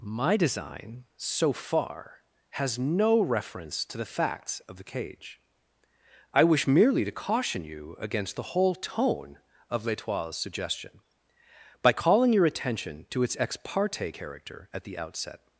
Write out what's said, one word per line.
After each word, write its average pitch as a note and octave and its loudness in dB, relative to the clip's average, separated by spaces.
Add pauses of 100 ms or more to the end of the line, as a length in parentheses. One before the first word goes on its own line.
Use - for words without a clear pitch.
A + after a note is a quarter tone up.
My A#2 0
design, A#2 -2 (100)
so - 0
far, - -4 (280)
has B2 -2
no G3+ 4
reference G#2+ -2
to - -10
the A2+ -4
facts - -4
of F#2 -14
the F#2 -14
cage. - -10 (960)
I C#3+ 8
wish E3 4
merely D#3+ 6
to G2+ -4
caution A3 -2
you D#2 -10
against G#2 -4
the A#2+ -6
whole F#3 2
tone E2+ -4 (320)
of A2 -2
L'Etoile's G2 -2
suggestion, - -6 (800)
by B2 8
calling A#3 6
your G3 6
attention A2 -2
to B2+ 0
its - -2
ex - -2
parte F#3+ -2
character - -12
at F#2+ -6
the F#2 -10
outset. - -10 (120)